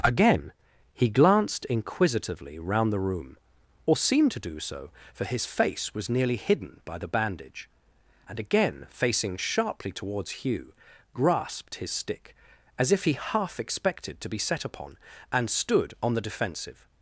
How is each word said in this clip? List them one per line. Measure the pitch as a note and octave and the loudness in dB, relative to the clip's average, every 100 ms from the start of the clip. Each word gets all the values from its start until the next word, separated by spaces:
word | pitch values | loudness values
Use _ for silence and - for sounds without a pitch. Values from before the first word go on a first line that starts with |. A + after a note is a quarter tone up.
Again | - A#2+ A3+ G#3 D2 - _ _ _ | 2 6 6 6 0 -18 _ _ _
he | - A#2+ | 2 2
glanced | A2+ E3 G#3 G#3 - | 8 8 8 2 -6
inquisitively | - A#2 - - F3 A#2 - E2+ C#2 D#2 | -2 -2 -2 0 2 2 -4 -8 -10 -8
round | E2+ G#2+ A2 | -2 2 2
the | G2+ | 2
room | F#2+ F#2 C2 - _ _ _ _ | 0 -2 -8 -18 _ _ _ _
or | - D#3+ | 2 2
seemed | - C4+ D4+ | 4 4 4
to | - | 2
do | F2 D#2 | -8 -8
so, | - C#2 C#2 - - | -8 -10 -12 -18 -20
for | - | -8
his | G2 B2 | -4 -4
face | - - - - - G#2 | -4 0 0 0 -8 -6
was | G2+ | -2
nearly | A#2+ B2+ A#2+ | 0 2 0
hidden | - G3+ D#2+ - - | 0 0 0 -12 -12
by | E2+ | -8
the | F2 | -2
bandage | A2+ A2 E2+ C2+ - - _ _ _ _ _ - | 0 0 -4 -12 -16 -18 _ _ _ _ _ -10
and | A2 | -10
again | G#2+ G#3 F3 C#2+ C#2 | 0 2 2 -2 -16
facing | - B2 A2+ G2+ F#2 | -2 0 0 -2 -4
sharply | - - A3+ - G2 | -2 0 -2 -4 -8
towards | - F#2+ G2+ F#2 - C3 | -6 -6 -4 -6 -6 -4
Hugh, | G2 B1+ _ - - _ | -4 -6 _ -20 -20 _
grasped | - C#3 D3 - - - - | 0 2 2 -2 -12 -12 -10
his | F2+ | -6
stick | - - - - _ - _ _ - | -6 -6 -8 -10 _ -20 _ _ -2
as | C3+ | 2
if | F#3+ E3+ | 4 2
he | C3+ | 0
half | - A3 F#3+ - | 0 -2 -2 -6
expected | A2+ - F#3+ - - C#2+ | -6 -2 -2 -2 -12 -10
to | F2+ | -6
be | - | -4
set | - E3 | -2 -2
upon, | - - C#2+ - - - - | -4 -10 -14 -16 -20 -20 -2
and | B2+ A#2 | 0 0
stood | - - B2+ E2+ - | -2 2 2 2 -2
on | A#2+ | 0
the | A2+ | 0
defensive. | G#2 - G2+ D#2 - - _ _ | -2 -2 -4 -4 -12 -14 _ _